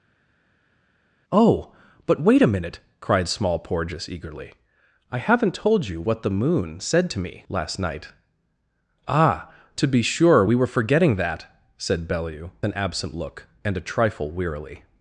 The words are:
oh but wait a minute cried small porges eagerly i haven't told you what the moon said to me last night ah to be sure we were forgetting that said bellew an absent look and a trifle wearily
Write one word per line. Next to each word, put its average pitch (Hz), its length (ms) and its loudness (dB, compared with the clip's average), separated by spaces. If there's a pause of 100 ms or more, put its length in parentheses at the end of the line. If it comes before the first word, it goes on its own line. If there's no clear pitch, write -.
(1300)
oh 123 420 4 (320)
but - 160 2
wait 240 200 6
a 220 60 6
minute 90 320 -2 (220)
cried 92 280 0
small 87 300 -2
porges 82 500 -6
eagerly 73 440 -12 (580)
i 123 80 -4
haven't 226 360 2
told 208 320 0
you 82 140 -8
what 110 220 -2
the 101 80 -2
moon 98 480 -2
said 175 320 0
to - 80 -4
me 87 300 -8
last 90 300 -4
night 82 340 -6 (960)
ah 135 440 0 (260)
to 151 100 0
be 127 160 2
sure 156 420 4
we 107 120 4
were 123 120 2
forgetting 127 500 2
that 85 300 -4 (300)
said 85 320 -4
bellew 82 420 -6 (120)
an 101 100 -2
absent 92 420 -6
look 80 320 -10 (180)
and 98 120 -2
a 87 40 -4
trifle 101 500 -2
wearily 78 520 -8 (180)